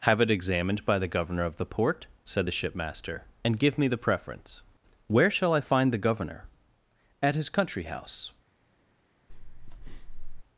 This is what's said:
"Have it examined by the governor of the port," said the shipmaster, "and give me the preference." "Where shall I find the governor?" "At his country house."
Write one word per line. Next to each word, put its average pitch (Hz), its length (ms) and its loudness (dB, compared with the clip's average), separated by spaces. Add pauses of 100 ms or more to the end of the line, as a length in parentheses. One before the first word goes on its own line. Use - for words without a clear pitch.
"Have 110 140 6
it 113 120 4
examined 92 520 0
by 101 140 2
the 92 100 0
governor 87 360 -2
of 85 140 -2
the 92 80 -2
port," - 420 -2 (180)
said 92 220 -2
the 87 80 -2
shipmaster, - 720 -6 (200)
"and 117 140 2
give 143 180 2
me 143 120 2
the 120 100 0
preference." - 640 -2 (460)
"Where 139 220 6
shall 175 240 2
I 147 80 2
find 131 280 4
the 113 160 0
governor?" 101 440 -2 (720)
"At 143 120 2
his 151 140 -2
country 170 360 -2
house." - 500 -8 (2250)